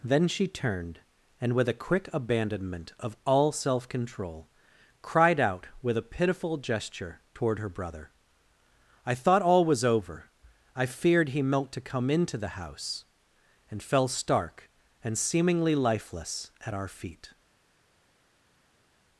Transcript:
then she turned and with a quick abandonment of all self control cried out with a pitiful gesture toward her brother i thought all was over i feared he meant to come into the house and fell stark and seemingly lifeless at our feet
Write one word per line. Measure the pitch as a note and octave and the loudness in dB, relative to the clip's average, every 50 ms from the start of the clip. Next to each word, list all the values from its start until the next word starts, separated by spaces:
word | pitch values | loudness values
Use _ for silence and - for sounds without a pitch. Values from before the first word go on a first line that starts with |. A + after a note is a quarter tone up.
| - | 2
then | A#2 C3+ D3 F3+ | 2 4 4 4
she | E3+ - - G3 | 2 2 -2 -2
turned | F3+ - - - B2 G2 F2+ E2+ E2+ E2 - _ _ _ _ _ _ _ _ | -2 -2 -4 -2 -2 -2 -2 -6 -8 -12 -14 _ _ _ _ _ _ _ _
and | B2 A#2 B2 | -2 0 2
with | B2 B2 | 2 2
a | A#2+ A#2 - - | 2 0 -4 -2
quick | - F3 F#3+ F#3 - - | 0 0 0 0 -4 -6
abandonment | D3+ B2 G#2+ A#2+ A2+ A2 G#2 G#2 F#2+ F#2+ F#2 F2+ F2 E2 - - - | -6 0 0 0 0 2 0 -2 -4 -4 -6 -6 -8 -10 -14 -14 -10
of | - A#2 G#2+ _ _ | -10 -10 -10 _ _
all | C#3 C3 C3+ D3 D3+ | 2 4 4 4 2
self | D3 - - C#3 C3 B2 B2+ - | 0 -2 -2 0 0 0 -2 -4
control | - B2+ A#2+ A#2+ - - G2 E2+ D#2+ D#2+ D#2 _ _ _ _ _ _ _ _ _ _ _ | -6 -6 -6 -6 -6 -8 -8 -8 -8 -12 -16 _ _ _ _ _ _ _ _ _ _ _
cried | - - - D#3+ E3 E3+ F3 D3 | -16 0 4 4 6 6 6 4
out | B2+ G#2 F#2 F#2 - - - - - | 2 2 2 -2 -10 -18 -18 -6 -2
with | A#2+ A2+ | 0 0
a | A2+ - | 0 -2
pitiful | - - - F3 F3+ F3 - - E3+ D#3+ | -4 -4 0 0 0 0 -2 -2 -4 -4
gesture | D3 B2 - A#2 G#2 - - - - G2 E2+ D#2+ - _ _ _ | -4 -2 -2 -2 -2 -2 -8 -10 -12 -12 -12 -12 -16 _ _ _
toward | - B2 A2+ A2 G2+ | -2 0 0 0 0
her | G#2+ G2+ | -4 -8
brother | E2+ - F#2 E2+ D#2+ D#2 C2 - _ _ _ _ _ _ _ _ _ _ _ _ _ _ _ _ _ _ _ | -6 -6 -8 -8 -8 -12 -16 -16 _ _ _ _ _ _ _ _ _ _ _ _ _ _ _ _ _ _ _
i | B2+ B2+ | -4 -4
thought | B2+ - F#3 F3+ G3+ F#3 | 2 4 4 4 6 6
all | F3 F3+ F#3 F3 | 6 6 6 6
was | D#3+ D3+ A2 B2 | 6 4 4 4
over | B2 A#2 A2+ F#2 - D#2 D2+ - _ _ _ _ - _ _ _ _ _ | 4 4 2 0 -4 -14 -16 -18 _ _ _ _ -20 _ _ _ _ _
i | C3 B2+ | -4 -4
feared | B2+ - - - E3+ E3+ E3+ D#3+ C#3 | -4 -4 0 2 4 4 4 4 2
he | B2 D3 C3+ | 0 -2 0
meant | C3+ C#3 C3+ C#3 B2+ - | 2 2 0 0 -4 -10
to | C3 | -12
come | - - - B2+ B2 C3 | -10 -6 -4 -2 0 2
into | D3 E3 F3 - - | 2 2 0 0 -2
the | A2+ G#2 G2 - | -6 -8 -8 -8
house | F#2+ F2 D2+ C#2+ - - - - - - _ _ _ _ _ _ _ _ _ _ _ _ _ | -10 -12 -12 -12 -12 -10 -10 -10 -10 -12 _ _ _ _ _ _ _ _ _ _ _ _ _
and | G#2+ G#2 - | -12 -12 -4
fell | - D3 C3+ C3 | 2 2 2 2
stark | B2+ - - - - C#3+ A2 E2+ D#2 _ - - _ _ _ _ _ _ _ - | 2 -2 -6 0 0 0 0 0 -2 _ -20 -20 _ _ _ _ _ _ _ -6
and | A#2 A2 - | -6 -4 -2
seemingly | - - - E3+ E3+ F3+ F3 E3+ E3 D#3+ D#3 | -2 0 2 2 2 4 2 2 2 2 2
lifeless | C#3+ C3 A#2 A2+ G#2+ - - - E2+ D#2+ - - - - - _ _ - | 2 2 2 0 0 -4 -10 -12 -12 -10 -10 -10 -10 -12 -14 _ _ -10
at | A#2 G#2+ | -8 -6
our | G2 G2 | -6 -8
feet | F#2 - - - F#2 - _ - - - _ _ _ _ _ _ _ _ _ _ _ _ _ _ _ _ _ _ _ _ _ _ _ _ _ _ _ _ _ _ _ _ _ _ _ _ | -8 -10 -12 -12 -12 -12 _ -20 -20 -20 _ _ _ _ _ _ _ _ _ _ _ _ _ _ _ _ _ _ _ _ _ _ _ _ _ _ _ _ _ _ _ _ _ _ _ _